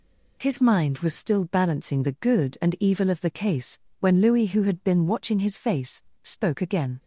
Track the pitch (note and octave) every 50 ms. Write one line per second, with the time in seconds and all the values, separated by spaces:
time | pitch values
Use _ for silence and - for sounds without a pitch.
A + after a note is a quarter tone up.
0 | _ _ _ _ _ _ _ _ - C#4 C4 - B3+ A#3+ G#3+ F3+ D#3 C#3+ C#3 -
1 | E3+ E3 - - - - G#3 G3+ F3+ - - F#3 F#3 F3 D#3 C#3+ - - C#3+ C3+
2 | C3 C#3+ C3+ _ - A#3+ B3+ G3 C#3 C3 - - - F3 E3 - G3+ G3 G3 -
3 | G3 F#3+ F3+ - - E3+ _ - G3+ G#3+ D#3+ B2+ B2 - - - _ - - _
4 | - F#3+ F#3 F3+ G3+ A#3 A#3+ A#3+ A3+ F#3 F3 G#3+ G3 G3+ F#3 F3 _ F#3+ F3+ F3
5 | E3 E3 G#3+ - - - A3 G3 G3 G#3 G3 - - A#3+ F#3 C#3 B2+ - - -
6 | _ - - _ _ - - - - F3 C#3 - F#3 E3+ - F3 C#3 B2+ B2+ B2+
7 | _